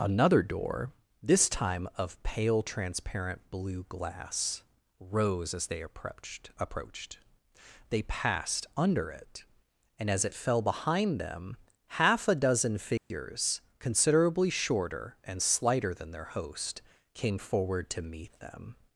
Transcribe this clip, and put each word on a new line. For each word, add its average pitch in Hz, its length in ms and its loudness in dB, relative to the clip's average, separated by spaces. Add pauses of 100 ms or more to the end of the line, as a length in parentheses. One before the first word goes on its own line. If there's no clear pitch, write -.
Another 110 400 6
door, - 520 -4 (280)
this 170 260 6
time 90 480 -2
of - 280 -6
pale 110 400 2
transparent 92 760 -4 (120)
blue 92 360 -6
glass, 87 760 -6 (360)
rose 95 540 0
as 87 140 -4
they 82 160 -4
approached - 760 -12
approached; - 640 -8 (720)
they 110 100 2
passed - 640 -2 (100)
under 139 360 2
it, - 320 -16 (560)
and 107 100 0
as 98 160 2
it 101 80 -2
fell 120 300 0
behind 160 580 0
them 87 340 -8 (460)
half 208 260 6
a 208 60 6
dozen 127 460 4
figures, - 840 -2 (160)
considerably 165 720 4
shorter 87 760 0
and 92 160 -8
slighter 120 540 2
than 80 160 -10
their 80 240 -10
host, - 480 -6 (320)
came 104 240 -2
forward 92 540 -2
to 90 100 -6
meet 82 380 -12
them. - 380 -14 (180)